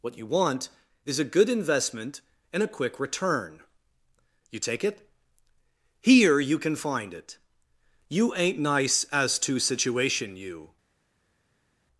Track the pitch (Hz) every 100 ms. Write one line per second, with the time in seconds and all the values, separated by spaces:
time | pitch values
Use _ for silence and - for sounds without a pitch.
0 | 113 113 110 170 175 131 - _ _ _
1 | - 143 135 170 220 233 160 139 - 117
2 | 117 - _ _ _ 175 214 - 123 -
3 | 135 - 185 143 85 78 _ _ _ _
4 | _ _ _ _ _ 110 - 117 202 202
5 | _ _ _ _ _ _ _ _ _ _
6 | 226 254 196 143 139 151 160 147 151 127
7 | 104 85 - - _ _ _ _ _ _
8 | _ 160 233 190 175 170 147 143 135 -
9 | - 143 127 - - 127 - 123 131 120
10 | 131 - 107 95 95 82 80 _ _ _
11 | _ _ _ _ _ _ _ _ _